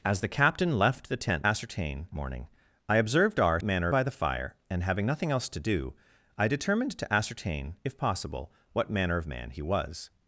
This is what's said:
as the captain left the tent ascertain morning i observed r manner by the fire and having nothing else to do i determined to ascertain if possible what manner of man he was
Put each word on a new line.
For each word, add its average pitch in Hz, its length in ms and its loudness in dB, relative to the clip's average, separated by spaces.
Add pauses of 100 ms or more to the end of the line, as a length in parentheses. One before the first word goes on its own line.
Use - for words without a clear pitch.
as 98 180 2
the 104 60 -2
captain 151 520 2
left 113 300 4
the 131 80 -2
tent 92 300 0
ascertain 80 680 -2
morning 65 320 -6 (420)
i 107 100 6
observed 151 420 2
r 82 220 4
manner 92 280 2
by 131 140 2
the 127 80 -2
fire 65 420 -4 (160)
and 90 140 0
having 95 200 0
nothing 151 280 -2
else 127 160 -2
to - 120 -8
do 76 340 -2 (440)
i 104 80 4
determined 202 520 0
to - 160 -2
ascertain 78 600 -2 (100)
if 135 140 -6
possible 73 540 -4 (200)
what 113 180 -2
manner 92 260 2
of 82 120 -2
man 62 220 -8
he 69 140 -10
was 80 480 -4 (160)